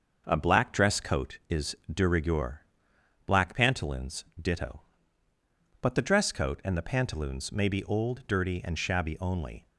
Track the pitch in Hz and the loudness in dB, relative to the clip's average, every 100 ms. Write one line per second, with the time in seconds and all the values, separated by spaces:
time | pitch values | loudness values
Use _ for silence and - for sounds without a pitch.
0 | _ _ - 80 85 98 123 - 101 - | _ _ 0 2 6 4 4 4 4 2
1 | - 71 65 - _ 80 73 - - 82 | 0 -2 -2 -12 _ -4 -4 -8 -8 0
2 | 92 85 85 80 62 71 _ _ _ _ | 2 2 2 -2 -2 -8 _ _ _ _
3 | _ _ - 95 90 - 123 131 76 67 | _ _ 2 2 2 2 2 2 -4 -4
4 | 65 - - - 85 85 - - _ _ | -6 -10 -14 -6 -4 -2 -6 -10 _ _
5 | _ _ _ _ _ _ _ _ 123 - | _ _ _ _ _ _ _ _ -2 -2
6 | 120 202 - - 67 71 - 87 - 127 | 2 2 2 -2 -2 -2 -2 -4 -2 -2
7 | 127 78 71 65 - - 101 98 - 104 | -2 -2 -4 -4 -6 0 0 0 -2 -2
8 | 117 123 - 98 92 90 - 82 - 90 | -2 -6 -2 0 0 -2 -4 -4 0 0
9 | 80 78 92 90 67 57 _ | 0 -4 -4 -2 -6 -10 _